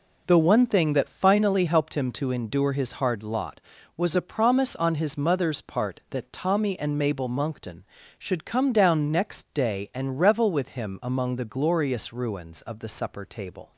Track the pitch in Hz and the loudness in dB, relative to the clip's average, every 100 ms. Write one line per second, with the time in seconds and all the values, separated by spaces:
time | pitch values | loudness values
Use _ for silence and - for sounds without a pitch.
0 | _ _ - 175 160 226 240 196 156 143 | _ _ 4 4 6 4 4 2 4 2
1 | - _ 190 208 208 190 175 165 151 151 | 0 _ 4 4 4 2 2 2 2 -2
2 | 127 - 135 123 113 139 139 139 127 - | -2 -2 -2 -2 -2 0 0 0 -4 -2
3 | 131 113 107 110 80 - _ - - - | -2 -2 -4 -4 -4 -10 _ -20 -20 -4
4 | 170 175 - - 226 254 262 - 165 156 | 0 0 -2 0 2 4 0 0 -2 0
5 | 156 - 151 180 170 147 - - 104 - | -2 -2 0 2 0 -4 -6 -4 -4 -6
6 | _ 135 - - 185 208 208 185 147 147 | _ -8 -8 -6 -2 0 0 -2 -2 0
7 | 143 139 127 123 151 151 - 85 - - | 0 -2 -2 -2 -4 -6 -12 -14 -20 -20
8 | - _ - 170 - 247 277 220 185 160 | -20 _ -6 -6 -2 -2 2 4 4 4
9 | 147 160 214 - - - 120 98 101 131 | 2 0 -2 -10 -6 -2 0 -2 -6 -6
10 | 135 131 185 214 220 156 127 127 104 95 | -6 2 2 4 0 0 -4 -6 -6 -6
11 | 123 127 127 123 113 131 156 170 143 120 | -4 -2 -2 -4 -6 -2 0 0 0 -4
12 | - 120 120 95 82 82 - 110 110 - | -6 -6 -4 -4 -10 -14 -12 -10 -10 -6
13 | 113 101 98 - 92 87 82 | -6 -6 -10 -8 -10 -10 -18